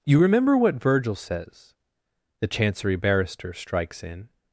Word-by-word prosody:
"You 145 0 +5
remember 240 +10 +5
what 210 - +2
Virgil 135 -3 +1
says?" 85 -3 -11 0.6
the - - -2
Chancery 100 -3 -1
Barrister 95 0 -2
strikes - - -6
in. 90 +7 -14
115 Hz, 130 wpm, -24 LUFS, -, 0.6 s, You